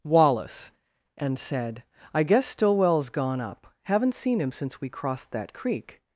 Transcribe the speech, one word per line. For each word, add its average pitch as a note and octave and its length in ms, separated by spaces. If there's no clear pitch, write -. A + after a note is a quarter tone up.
Wallace, D3 680
and C3+ 220
said: A#2 460
"I D#3 120
guess G#3+ 240
Stillwell's F3+ 640
gone C3 280
up. A2+ 280
Haven't A3+ 320
seen A#3+ 260
him C3 100
since - 300
we C3+ 80
crossed - 420
that G#2+ 220
creek." - 480